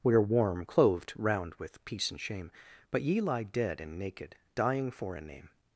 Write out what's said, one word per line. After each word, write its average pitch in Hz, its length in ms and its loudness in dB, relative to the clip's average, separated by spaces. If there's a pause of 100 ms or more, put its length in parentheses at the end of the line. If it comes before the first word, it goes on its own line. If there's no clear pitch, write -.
We 123 120 6
are 110 60 10
warm, 104 440 2
clothed 101 500 4
round 101 400 -2
with - 300 -12
peace - 260 -6
and - 80 -14
shame; 92 320 -10 (380)
But 131 140 -2
ye 180 180 0
lie 135 220 0
dead 98 380 -2
and 80 200 -10
naked, 95 360 -8 (200)
dying 131 360 0
for 95 260 -8
a 76 60 -10
name." 76 280 -16 (260)